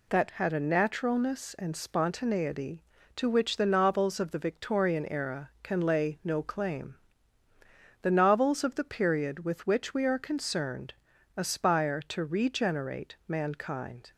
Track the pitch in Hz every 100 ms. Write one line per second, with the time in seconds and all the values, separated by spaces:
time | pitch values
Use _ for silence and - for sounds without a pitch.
0 | _ 190 - - 180 156 147 170 214 -
1 | 240 240 254 269 - - 180 160 - 175
2 | 165 180 240 202 151 139 139 165 _ _
3 | _ - 247 226 226 - 208 190 190 196
4 | 196 185 180 160 165 - - 208 190 160
5 | 151 147 135 135 143 _ - 185 165 156
6 | 151 151 175 156 151 - 196 139 135 127
7 | _ _ _ _ _ _ - - - _
8 | 185 185 190 214 269 285 269 277 285 -
9 | 180 156 143 147 170 170 - 214 - 269
10 | 269 262 - 294 - 180 139 127 135 -
11 | _ _ _ - 180 - 185 165 151 147
12 | - - 156 180 247 - 208 151 135 131
13 | - - - 160 147 147 - 135 127 120
14 | -